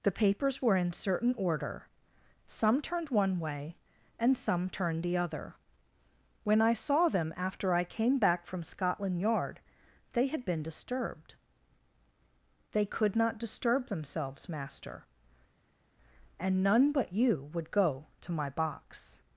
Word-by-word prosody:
"The 200 - +4
papers 215 +8 +1
were 225 -7 +4
in 175 -1 0
certain 205 +8 +1
order 175 -7 -2 0.6
some 225 +6 +2
turned 340 -2 -3
one 195 -6 +2
way 155 0 -5 0.4
and 250 +3 +4
some 180 -5 0
turned 170 -3 -2
the 175 0 0
other. 175 -3 -3 0.9
When 215 0 +4
I 225 +1 +5
saw 300 +8 +3
them 165 - 0
after 185 0 -1
I 175 0 +3
came 230 +9 +1
back 175 -6 +3
from 180 -2 -6
Scotland 185 0 -2
Yard 220 +3 0 0.5
they 250 +2 +3
had 265 -4 -4
been 170 -4 -1
disturbed. 245 +11 -6 1.4
They 210 -1 +2
could 210 0 0
not 230 0 +2
disturb 235 +3 0
themselves, 140 - -5
master, 145 -5 -8 1.3
and 185 +1 +1
none 230 +9 +6
but 270 -11 -1
you 200 - +2
would 165 -2 -5
go 155 -9 +2 0.2
to - - -8
my 150 -4 -2
box." 150 - -5
190 Hz, 140 wpm, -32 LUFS, 170-230 Hz, 1.4 s, none